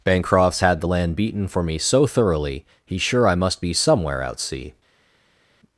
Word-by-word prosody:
Bancroft's 90 -1 +2
had 90 -4 +2
the 85 - -3
land 85 -1 -1
beaten 105 -2 -3
for 90 0 -3
me 80 -1 -4
so 130 - +3
thoroughly 75 - -1 0.2
he's 95 0 -7
sure 120 +4 +2
I 90 - +3
must 90 0 -2
be 85 -1 -4
somewhere 80 - +1
out - - -8
sea. 65 - -7
90 Hz, 175 wpm, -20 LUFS, 80-100 Hz, 0.2 s, so